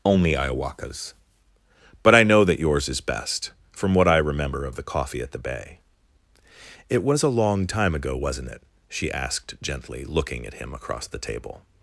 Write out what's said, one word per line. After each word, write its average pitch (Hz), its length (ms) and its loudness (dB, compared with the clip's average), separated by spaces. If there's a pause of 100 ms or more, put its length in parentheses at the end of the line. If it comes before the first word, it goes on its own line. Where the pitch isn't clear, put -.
"Only 92 320 6
Iowaka's. 65 760 -6 (880)
But 110 120 8
I 113 80 8
know 107 220 6
that 87 140 2
yours 73 300 0
is 65 120 -6
best, - 500 -8 (200)
from 98 220 -2
what 92 140 6
I 82 100 6
remember 73 480 -2
of 67 100 -10
the - 80 -10
coffee 65 380 -6
at 62 100 -10
the - 60 -12
bay." 64 420 -10 (1080)
"It 123 140 0
was 143 200 2
a 151 60 4
long 104 380 2
time 98 280 0
ago, 67 220 -4
wasn't 67 340 -4
it?" 57 140 -16 (260)
she - 220 -6
asked - 500 -8
gently, 65 440 -8
looking 67 420 -4
at - 80 -14
him 60 180 -12
across - 340 -10
the - 120 -10
table. 55 440 -10 (200)